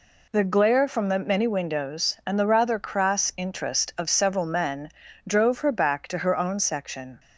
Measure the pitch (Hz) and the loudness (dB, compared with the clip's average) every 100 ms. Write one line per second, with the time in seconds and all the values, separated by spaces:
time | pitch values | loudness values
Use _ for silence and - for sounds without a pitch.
0 | _ _ _ 208 190 196 208 254 277 240 | _ _ _ 0 2 4 4 4 2 0
1 | 196 190 - 196 233 196 175 151 139 156 | 0 0 0 0 2 0 -2 -2 -4 -4
2 | - - - 202 208 220 233 220 - 202 | -4 -4 -4 0 4 4 2 -2 -4 0
3 | 190 202 - - 185 - 131 135 - - | 0 0 -2 -4 -8 -6 -4 -4 -4 -6
4 | 165 - 196 190 165 170 156 139 147 - | -2 2 2 0 -2 -2 -2 -4 -10 -16
5 | - - - 208 226 254 294 220 156 143 | -20 -18 0 2 4 2 -2 2 0 0
6 | - 175 185 180 180 202 - 147 - 135 | -4 -2 0 0 -2 -2 -2 -4 -8 -12
7 | 131 117 _ | -12 -16 _